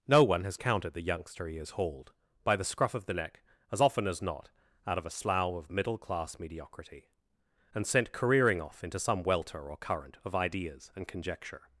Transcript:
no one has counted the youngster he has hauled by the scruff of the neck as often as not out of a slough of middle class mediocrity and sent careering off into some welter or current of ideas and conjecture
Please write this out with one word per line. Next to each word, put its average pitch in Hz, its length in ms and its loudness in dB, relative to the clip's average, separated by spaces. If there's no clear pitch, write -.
no 143 160 10
one 92 200 4
has 98 140 -6
counted 95 360 0
the 85 80 -6
youngster 87 460 -4
he 80 100 -8
has 78 140 -10
hauled 78 400 -4
by 104 120 4
the 95 80 -4
scruff - 320 0
of 107 100 -6
the - 80 -4
neck 85 280 -6
as 101 80 -4
often 123 280 4
as 90 140 -2
not 85 280 -6
out 90 100 0
of 82 80 -6
a 82 60 -8
slough 92 440 0
of 82 140 -10
middle 98 280 -2
class 85 420 -6
mediocrity 80 720 -12
and 107 120 -2
sent 123 260 2
careering 123 500 4
off - 220 -12
into 90 160 -6
some 95 240 0
welter 82 460 0
or 76 80 -10
current 73 480 -6
of 95 100 -4
ideas 87 600 -2
and 95 120 -8
conjecture 85 600 -8